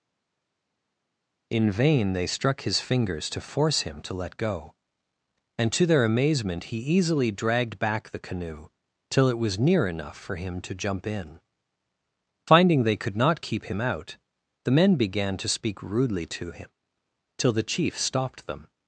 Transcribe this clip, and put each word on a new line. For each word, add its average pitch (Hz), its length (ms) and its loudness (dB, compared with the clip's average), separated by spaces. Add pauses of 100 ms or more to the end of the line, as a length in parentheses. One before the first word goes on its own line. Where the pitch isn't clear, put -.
(1500)
In 110 220 2
vain 113 420 2
they 90 140 -2
struck - 340 -2
his - 180 -2
fingers 101 520 -2
to 95 100 -6
force 151 400 -2
him 76 220 -10
to - 100 -10
let 92 240 -8
go; 87 380 -6 (840)
and 113 160 2
to 180 140 2
their 147 180 6
amazement 113 600 0
he 117 120 -6
easily 147 540 2
dragged 113 480 0
back 110 320 -2
the - 80 -10
canoe, 80 500 -8 (400)
till 135 200 4
it 117 100 -2
was 107 180 0
near 143 300 4
enough 80 280 -6
for - 200 -10
him 90 260 -6
to - 140 -10
jump 95 320 -4
in. 85 320 -8 (1040)
Finding 165 380 6
they 110 140 2
could 104 200 -6
not 143 240 2
keep - 240 -6
him 95 160 -4
out, 110 360 -6 (460)
the 123 80 0
men 175 240 6
began 101 420 0
to - 100 -8
speak - 340 -4
rudely 101 460 -2
to 87 240 -8
him, - 180 -16 (680)
till 131 120 4
the 110 120 0
chief - 340 -2
stopped - 480 -4
them. 76 240 -10 (200)